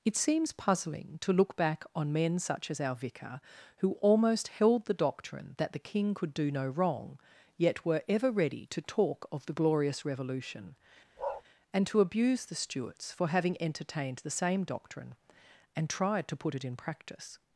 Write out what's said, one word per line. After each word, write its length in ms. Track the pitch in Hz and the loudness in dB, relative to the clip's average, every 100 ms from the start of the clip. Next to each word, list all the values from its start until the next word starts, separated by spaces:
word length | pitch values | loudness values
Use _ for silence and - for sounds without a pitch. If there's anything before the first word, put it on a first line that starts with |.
It 140 | 226 - | 0 2
seems 340 | - 311 320 | 2 2 0
puzzling 680 | - - 180 165 147 - 156 | 0 2 2 0 -8 -10 -4
to 100 | - | 2
look 240 | 180 196 | 4 4
back 280 | - 160 160 - | 4 0 0 -6
on 180 | 160 147 | -4 0
men 260 | 151 165 175 | 2 2 0
such 320 | - 147 - | -2 -4 -4
as 100 | 151 | -2
our 140 | 139 | -2
vicar, 440 | 123 123 - 107 127 - - - _ | -2 -6 -8 -12 -12 -16 -20 -20 _
who 160 | 190 | -2
almost 540 | - 202 220 226 226 - | 4 6 6 6 2 -2
held 400 | - 214 240 - | 4 4 4 0
the 80 | |
doctrine 640 | 190 143 - - - - 131 | 0 0 -2 -14 -14 -14 -6
that 160 | 156 | -4
the 60 | - | -4
King 340 | - 208 202 | -4 -2 0
could 200 | 196 160 | -2 -4
do 160 | 139 147 | -2 -2
no 160 | 143 135 | 0 -2
wrong, 540 | 139 185 120 92 - - - _ - | 0 0 0 -8 -16 -20 -20 _ 2
yet 260 | 170 - | 2 2
were 180 | 170 156 - | 0 0 2
ever 240 | 214 254 | 0 2
ready 340 | 208 151 117 - | 2 0 0 -8
to 120 | - | -8
talk 480 | - - 175 143 - | -4 0 2 0 -8
of 140 | 147 | -8
the 100 | - | -6
glorious 540 | 151 160 156 143 139 151 | 2 4 4 2 -2 -4
Revolution, 680 | 131 127 131 - - 92 - _ - _ - 539 - _ _ _ | -4 -4 -6 -6 -12 -16 -18 _ -20 _ -8 -6 -6 _ _ _
and 120 | 196 196 | -2 2
to 120 | 220 | 4
abuse 460 | 185 214 240 254 | 4 4 2 0
the 100 | - | -4
Stuarts 560 | 170 - 135 117 - - | -10 -6 -6 -8 -10 -14
for 160 | - 175 | -2 2
having 340 | 185 175 180 | 2 2 0
entertained 580 | 170 147 160 156 135 127 | -4 -4 -6 -4 -4 -6
the 120 | 151 | -8
same 320 | - 180 190 | -2 0 0
doctrine, 520 | 185 - - - 123 123 _ - - - _ | -2 -6 -8 -16 -14 -18 _ -20 -20 -20 _
and 160 | - 160 | -4 -4
tried 380 | - 196 208 - | 0 0 0 -4
to 100 | 151 | -4
put 160 | 160 | -4
it 120 | 135 | -4
in 120 | 131 123 | -6 -6
practice. 640 | - - - - - - _ | -8 -8 -12 -16 -16 -18 _